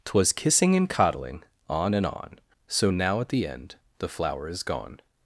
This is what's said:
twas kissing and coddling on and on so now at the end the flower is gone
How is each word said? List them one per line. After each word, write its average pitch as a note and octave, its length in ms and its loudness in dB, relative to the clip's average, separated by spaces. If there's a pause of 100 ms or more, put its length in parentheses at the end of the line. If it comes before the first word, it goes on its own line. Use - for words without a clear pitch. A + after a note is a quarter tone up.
twas G2 300 4
kissing F#3 420 4
and F#3 140 2
coddling C2 540 0 (260)
on E2+ 240 0
and G2+ 120 2
on - 340 -8 (280)
so - 220 2
now F#2+ 320 0
at B2 80 -6
the A2+ 180 0
end B1+ 280 -12 (240)
the - 100 -6
flower D2 380 -6
is F2 160 -8
gone C2 360 -8 (260)